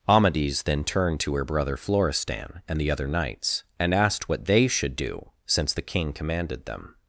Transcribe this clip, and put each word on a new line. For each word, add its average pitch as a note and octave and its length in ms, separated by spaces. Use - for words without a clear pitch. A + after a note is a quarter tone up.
Amadis D#2+ 560
then D2 200
turned E2+ 380
to C#2+ 140
her C#2 100
brother C#2 320
Florestan D2+ 920
and D#2 120
the D2+ 100
other C#2+ 180
knights, C#2+ 560
and F2 160
asked G2+ 340
what - 180
they A#2 220
should C2+ 280
do - 360
since - 280
the - 80
king D#2 320
commanded D#2 520
them. G1+ 300